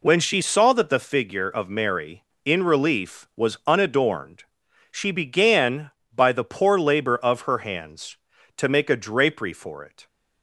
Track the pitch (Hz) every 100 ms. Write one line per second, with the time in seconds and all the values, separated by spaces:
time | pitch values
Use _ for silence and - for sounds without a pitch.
0 | - 170 - 196 - 202 233 240 170 135
1 | - 143 104 95 95 113 92 107 107 90
2 | 76 85 _ _ 139 175 180 147 151 120
3 | 90 - - - 113 - - 175 190 139
4 | 123 82 67 90 _ _ _ _ _ -
5 | 202 185 139 160 220 208 123 139 147 _
6 | _ - 135 123 117 - 196 202 147 151
7 | 127 120 123 120 - 123 110 92 78 78
8 | - - _ _ _ - 139 143 151 123
9 | 107 113 151 - 104 80 85 73 73 _
10 | - _ _ _